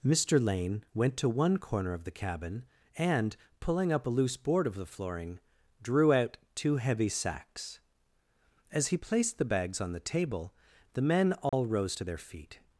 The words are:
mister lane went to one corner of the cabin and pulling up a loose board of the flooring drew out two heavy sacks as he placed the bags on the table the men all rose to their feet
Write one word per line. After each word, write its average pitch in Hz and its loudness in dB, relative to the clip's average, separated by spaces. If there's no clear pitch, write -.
mister 147 4
lane 98 0
went 127 2
to 135 0
one 160 2
corner 92 -2
of 82 -8
the 87 -10
cabin 90 -6
and 139 0
pulling 170 0
up 139 0
a 120 0
loose 127 2
board 170 0
of 110 -2
the 95 -8
flooring 87 -6
drew 151 4
out 127 2
two 147 0
heavy 113 0
sacks - -6
as 147 0
he 180 0
placed 226 0
the - 0
bags 92 -2
on 87 -2
the 85 -6
table 113 -4
the 127 0
men 175 4
all 131 0
rose 101 0
to - -8
their 87 -4
feet - -16